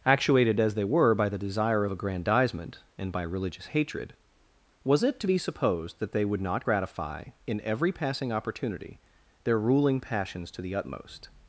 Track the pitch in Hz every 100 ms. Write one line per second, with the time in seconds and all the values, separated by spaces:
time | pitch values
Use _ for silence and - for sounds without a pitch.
0 | 131 135 - 135 117 107 110 107 101 156
1 | 127 104 104 98 98 101 113 107 101 92
2 | 98 92 90 113 127 - 85 - _ -
3 | 95 90 85 95 95 - - 151 151 -
4 | - - _ _ _ _ _ _ 131 147
5 | 247 - 190 185 - - 123 87 82 -
6 | 104 107 104 101 95 104 - 104 92 -
7 | 76 76 131 - - 107 110 113 170 -
8 | 143 131 131 110 113 - 120 92 - -
9 | _ _ _ _ - 113 110 139 143 131
10 | - 110 95 90 85 - 92 95 - 64
11 | - - - -